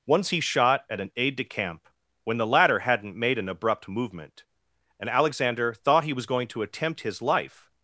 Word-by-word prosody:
Once 175 Hz, +1 st, +3 dB
he 180 Hz, -, +1 dB
shot 135 Hz, -2 st, +3 dB
at 105 Hz, -, -6 dB
an 100 Hz, 0 st, -7 dB
aide 130 Hz, +3 st, +1 dB
de 130 Hz, -, -3 dB
camp, 95 Hz, -9 st, -6 dB, 0.4 s
when 115 Hz, -, -2 dB
the 110 Hz, -1 st, 0 dB
latter -, -, +6 dB
hadn't 110 Hz, -5 st, -1 dB
made 120 Hz, +3 st, +1 dB
an 100 Hz, -4 st, -4 dB
abrupt 95 Hz, -3 st, -2 dB
movement, 95 Hz, -7 st, -8 dB, 0.6 s
and 120 Hz, -, -6 dB
Alexander 125 Hz, -3 st, +1 dB
thought 140 Hz, +8 st, +4 dB
he 150 Hz, -1 st, -3 dB
was 125 Hz, -3 st, -6 dB
going 125 Hz, -1 st, -2 dB
to 110 Hz, -, -8 dB
attempt 160 Hz, +9 st, -4 dB
his -, -, -7 dB
life. -, -, -2 dB
120 Hz, 200 wpm, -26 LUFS, 110-135 Hz, 0.6 s, latter